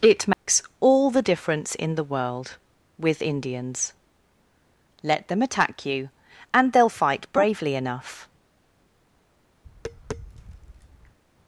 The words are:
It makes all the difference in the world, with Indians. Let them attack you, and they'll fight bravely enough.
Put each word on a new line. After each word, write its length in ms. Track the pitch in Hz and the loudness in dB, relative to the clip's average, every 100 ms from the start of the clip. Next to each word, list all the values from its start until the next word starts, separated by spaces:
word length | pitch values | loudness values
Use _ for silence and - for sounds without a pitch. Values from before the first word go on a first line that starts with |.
It 260 | 220 202 - | 6 6 2
makes 360 | 196 - - - _ | -2 0 -2 -2 _
all 320 | 254 269 277 | 4 6 4
the 100 | 254 | 2
difference 540 | 208 170 - 151 - | 0 -2 0 -4 -4
in 180 | - 156 | -6 -4
the 100 | 160 | -4
world, 540 | 143 139 123 123 127 - _ _ _ - | -4 -4 -4 -6 -12 -18 _ _ _ -2
with 240 | 160 156 | -2 0
Indians. 720 | 160 143 135 123 127 127 - _ _ _ _ _ _ _ _ _ _ _ | -2 -4 -6 -8 -8 -8 -8 _ _ _ _ _ _ _ _ _ _ _
Let 240 | 151 151 - | -2 -2 -2
them 160 | 185 | -2
attack 420 | 254 208 - - | -2 0 -2 -4
you, 240 | 143 135 135 _ _ - - | -6 -6 -8 _ _ -20 0
and 220 | 247 262 | 2 4
they'll 160 | 247 233 | 6 4
fight 420 | - 151 139 - | 4 0 0 -2
bravely 420 | 190 208 214 151 | 0 0 0 -4
enough. 540 | 135 131 123 - - - _ _ _ _ _ _ _ _ _ _ _ _ _ - - - - - - - - - - - - - - - _ _ _ | -4 -6 -8 -12 -20 -20 _ _ _ _ _ _ _ _ _ _ _ _ _ -20 -18 -18 -18 -12 -12 -12 -20 -20 -20 -20 -20 -20 -20 -20 _ _ _